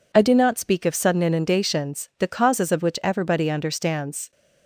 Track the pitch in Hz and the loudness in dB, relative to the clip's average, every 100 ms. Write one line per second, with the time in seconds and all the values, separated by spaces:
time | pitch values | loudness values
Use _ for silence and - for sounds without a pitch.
0 | _ 208 214 247 254 233 - 185 175 - | _ 2 6 4 4 0 -2 0 0 0
1 | 185 180 170 165 160 185 202 160 143 147 | 0 2 0 0 0 0 0 -2 -4 -8
2 | - _ 185 - 240 240 175 165 170 - | -14 _ -6 2 2 2 0 0 0 -2
3 | 185 196 165 - 156 151 156 - 170 156 | -4 -4 -2 0 0 -2 -4 -4 -4 -4
4 | 143 - - _ _ _ | -6 -10 -14 _ _ _